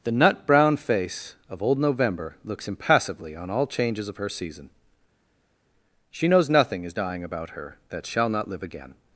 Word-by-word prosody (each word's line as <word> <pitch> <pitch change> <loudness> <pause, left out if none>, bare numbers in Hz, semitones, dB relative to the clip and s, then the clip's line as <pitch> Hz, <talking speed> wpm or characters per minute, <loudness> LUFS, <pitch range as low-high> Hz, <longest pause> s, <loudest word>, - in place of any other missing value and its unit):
The 115 - -3
nut 155 +12 +4
brown 150 +1 +6
face 95 -11 -3
of - - -13
old 135 - +2
November 125 - -1
looks - - -9
impassively 80 -1 +1
on 90 +3 -10
all 135 +6 0
changes 115 -4 -3
of 105 - -10
her 100 -1 -5
season. 75 -8 -10 1.4
She 165 - -3
knows 180 -2 +5
nothing 140 -12 +3
is 85 -1 -10
dying 90 -2 -5
about 85 -1 -8
her - - -13
that - - -9
shall 115 0 0
not 105 -1 -3
live 95 -4 -9
again. - - -13
110 Hz, 175 wpm, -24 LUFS, 90-140 Hz, 1.4 s, brown